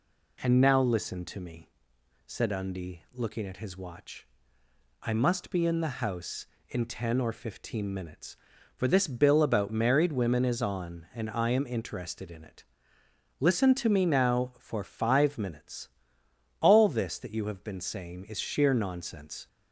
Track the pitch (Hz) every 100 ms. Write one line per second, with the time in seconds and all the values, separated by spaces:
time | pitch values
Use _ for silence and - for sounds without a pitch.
0 | _ _ _ _ 123 123 135 135 127 113
1 | - 92 87 101 87 82 - _ _ _
2 | _ _ - - 113 95 95 92 90 85
3 | _ 123 113 - 98 92 107 90 90 82
4 | - - _ _ _ _ _ _ _ _
5 | - 110 139 185 - 175 170 165 160 -
6 | 113 90 - - - _ _ 123 117 -
7 | 117 123 120 - 113 - - 113 101 98
8 | 85 76 - - _ _ _ _ 127 185
9 | - 120 143 151 147 117 101 110 117 139
10 | 170 135 120 123 127 117 110 98 85 85
11 | 82 113 110 117 117 127 135 120 - 98
12 | 90 - 85 80 80 - _ _ _ _
13 | _ _ _ _ 156 180 262 262 220 196
14 | 180 139 127 123 127 - - 110 95 -
15 | 117 135 147 131 98 80 - - - _
16 | _ _ _ _ _ _ 165 214 214 120
17 | 92 - 104 110 107 98 - 95 - 101
18 | 87 90 95 107 - - 143 127 98 90
19 | - 80 73 - - _ _